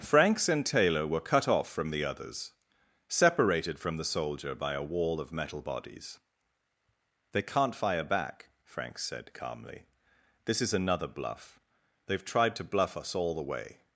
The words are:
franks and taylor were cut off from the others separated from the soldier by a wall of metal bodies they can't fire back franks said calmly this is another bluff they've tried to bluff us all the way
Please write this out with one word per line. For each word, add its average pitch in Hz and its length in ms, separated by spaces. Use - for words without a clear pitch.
franks 185 480
and 147 160
taylor 85 420
were 80 140
cut - 260
off 90 220
from 78 220
the 76 120
others 64 480
separated 92 720
from 82 180
the 80 60
soldier 76 520
by 71 180
a 69 80
wall 82 400
of 69 100
metal 78 300
bodies - 580
they 104 100
can't 135 340
fire 90 280
back 80 460
franks - 420
said - 280
calmly 58 520
this 117 140
is 107 140
another 90 340
bluff - 520
they've 95 180
tried 117 320
to 98 60
bluff 92 340
us - 180
all 85 200
the 78 60
way 60 400